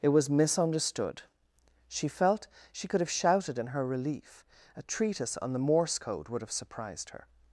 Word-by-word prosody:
It 145 Hz, -, +5 dB
was 145 Hz, -1 st, +5 dB
"Misunderstood." 160 Hz, +2 st, +2 dB, 0.6 s
She 60 Hz, -, -2 dB
felt 190 Hz, +8 st, +2 dB, 0.2 s
she 200 Hz, -, -8 dB
could 195 Hz, -1 st, +1 dB
have 175 Hz, -, -1 dB
shouted 175 Hz, -8 st, +3 dB
in 120 Hz, -, -3 dB
her 135 Hz, +1 st, -3 dB
relief. 130 Hz, +2 st, -5 dB, 0.3 s
A -, -, -12 dB
treatise 200 Hz, -, -2 dB
on 125 Hz, -, -4 dB
the 125 Hz, -, -2 dB
Morse 155 Hz, +5 st, +3 dB
code -, -, -7 dB
would 120 Hz, 0 st, -4 dB
have 110 Hz, -, -12 dB
surprised -, -, -6 dB
her. -, -, -17 dB
150 Hz, 175 wpm, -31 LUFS, 130-175 Hz, 0.6 s, It